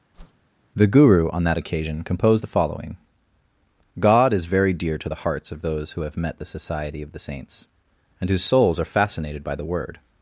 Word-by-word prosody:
The 105 +1 +6
Guru 100 - +7
on 85 +1 -2
that 85 0 +1
occasion 80 -1 -5
composed 110 +6 +2
the - - -9
following: - - -3 1.0
God 115 +6 +6
is 90 -5 0
very 95 +2 +2
dear 80 -2 -4
to - - -8
the - - -8
hearts - - -3
of 80 -1 -12
those 75 -2 -5
who 85 - -7
have 75 -1 -8
met 85 -2 -5
the - - -10
society 75 -2 -5
of 75 - -14
the - - -14
saints 70 -3 -7 0.5
and 90 - -4
whose 95 -1 +1
souls 105 -6 +4
are 80 - -4
fascinated 80 -8 -1
by 70 -1 -6
the - - -9
Word. 85 +1 -6
85 Hz, 195 wpm, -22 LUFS, 75-95 Hz, 1.0 s, Guru